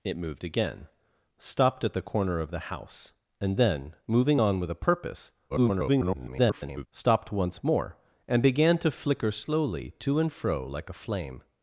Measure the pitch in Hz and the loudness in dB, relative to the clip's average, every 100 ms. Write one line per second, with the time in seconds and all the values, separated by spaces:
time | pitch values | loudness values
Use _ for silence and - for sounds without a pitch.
0 | 98 82 82 76 87 113 95 50 - _ | -4 -4 -4 -6 -4 -2 -2 -4 -16 _
1 | _ _ _ _ - - 131 - 110 95 | _ _ _ _ -8 2 2 2 -2 -2
2 | - 107 95 85 78 82 - 92 - - | -2 0 0 0 -2 -6 -6 -10 -10 -16
3 | - _ _ _ 98 98 117 76 71 - | -18 _ _ _ -2 4 2 2 -6 -14
4 | - 117 127 147 104 95 87 85 - 175 | 0 2 4 4 4 2 -2 0 0 0
5 | - - - _ _ 123 120 95 - 139 | -2 -10 -16 _ _ 2 2 2 2 2
6 | 92 67 62 65 120 - 71 69 67 - | 2 -2 -6 2 2 2 -8 -10 -12 -2
7 | - 113 - 101 90 - 143 131 57 - | 2 2 0 -2 -2 -2 -2 0 -2 -12
8 | _ _ - 120 135 131 160 170 160 - | _ _ -2 2 4 4 4 4 0 -2
9 | 147 135 110 - - 156 143 80 64 - | -2 0 0 -2 -2 -2 0 -4 -8 -6
10 | 135 147 160 - 110 73 67 71 - - | 0 0 0 -2 -2 -2 -4 -8 -8 -12
11 | - 101 71 64 _ _ | -6 -4 -4 -10 _ _